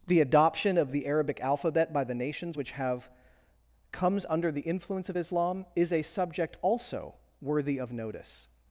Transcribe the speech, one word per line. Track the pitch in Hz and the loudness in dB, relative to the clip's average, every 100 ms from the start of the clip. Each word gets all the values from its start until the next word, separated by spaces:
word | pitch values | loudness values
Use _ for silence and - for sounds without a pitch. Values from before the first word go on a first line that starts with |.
| - | 4
The | 175 | 4
adoption | 139 147 156 - 202 175 | 6 6 6 4 2 2
of | 135 | 2
the | 143 | -2
Arabic | 135 151 147 - | 0 0 0 -2
alphabet | 131 143 170 156 165 | 0 0 2 2 2
by | 151 | 0
the | 123 | 0
nations | 120 131 143 170 | -2 -2 -4 -6
which | 156 131 | -6 -8
have | - 131 123 - - _ _ _ _ _ _ _ | -4 -2 -4 -6 -20 _ _ _ _ _ _ _
comes | - 185 202 - | 0 0 0 0
under | 160 170 | 0 0
the | 143 | -2
influence | 165 180 - 190 185 | -4 -4 -4 -6 -2
of | 180 | -4
Islam | 170 175 170 190 190 | -2 0 0 -2 -4
is | - 170 | 0 2
a | 165 | 2
subject | 147 - 180 160 160 - | -2 -4 -4 -2 -4 0
also | 185 226 - 117 76 - _ _ | 0 0 -2 -8 -8 -16 _ _
worthy | 131 147 143 139 | -2 0 0 -4
of | 123 | -4
notice. | 117 110 85 - - - _ _ | -6 -8 -8 -12 -16 -18 _ _